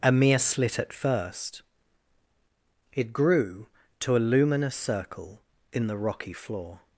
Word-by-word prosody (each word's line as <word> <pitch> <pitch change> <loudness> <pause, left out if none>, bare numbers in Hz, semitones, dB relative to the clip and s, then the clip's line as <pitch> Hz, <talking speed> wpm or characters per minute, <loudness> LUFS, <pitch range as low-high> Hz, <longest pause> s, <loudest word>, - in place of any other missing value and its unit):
A 130 - +7
mere 135 +1 +6
slit 130 -2 +3
at - - -4
first, - - -3 1.3
it 125 -5 -4
grew 110 - +2 0.3
to 125 -3 +2
a 115 - +2
luminous 140 +2 +3
circle - - -5 0.3
in 115 -2 -1
the 105 - -4
rocky 105 -3 -5
floor. 90 -3 -11
125 Hz, 130 wpm, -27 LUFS, 110-135 Hz, 1.3 s, A